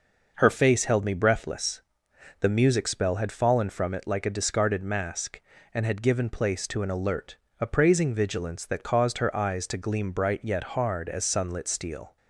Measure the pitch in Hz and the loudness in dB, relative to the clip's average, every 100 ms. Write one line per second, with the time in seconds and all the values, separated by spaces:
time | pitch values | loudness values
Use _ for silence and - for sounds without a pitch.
0 | _ _ _ - 120 - 135 120 - 107 | _ _ _ 4 4 6 4 4 2 2
1 | 101 92 107 110 - - - - _ _ | 2 2 2 2 -4 -6 -8 -8 _ _
2 | _ _ - _ 101 107 131 117 - - | _ _ -20 _ 2 6 4 4 -2 -2
3 | 95 92 107 - 117 123 101 - 90 92 | 0 0 -4 0 2 2 0 -2 -2 -2
4 | - 101 104 101 - 110 107 98 95 104 | -4 -2 -2 -2 -2 2 2 0 -2 -4
5 | 87 - - - _ - _ 120 113 104 | -4 -8 -10 -14 _ -20 _ -4 -2 0
6 | 120 123 117 - 107 92 - 107 98 92 | 0 0 -2 -2 -2 -2 -4 -4 -2 -2
7 | 98 90 - - _ _ 117 - 160 175 | -2 -2 -6 -20 _ _ -2 4 4 4
8 | 156 110 101 95 85 85 - 92 - 120 | 2 0 0 -2 -6 -8 -8 -8 0 2
9 | 120 - 120 107 101 92 - 98 107 107 | 2 0 -2 0 -2 -2 -6 -6 -2 -2
10 | 98 92 95 104 110 92 - - 120 90 | -2 0 0 0 -2 -4 -2 -2 -2 -2
11 | 85 92 - 101 90 87 - - 87 71 | -6 -6 -2 -2 -2 -6 -6 -6 -6 -8
12 | 60 _ | -12 _